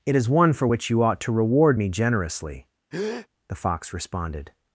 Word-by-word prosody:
"It 140 - 0
is 125 -4 +2
one 165 +4 +5
for 130 -2 -1
which 120 +1 0
you 115 0 +3
ought 115 -4 +1
to 120 - -3
reward 125 +6 +4
me 105 -4 -1
generously," 90 - -3 0.8
the - - -8
fox - - -5
responded. 80 -5 -8
115 Hz, 175 wpm, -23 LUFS, 90-130 Hz, 0.8 s, one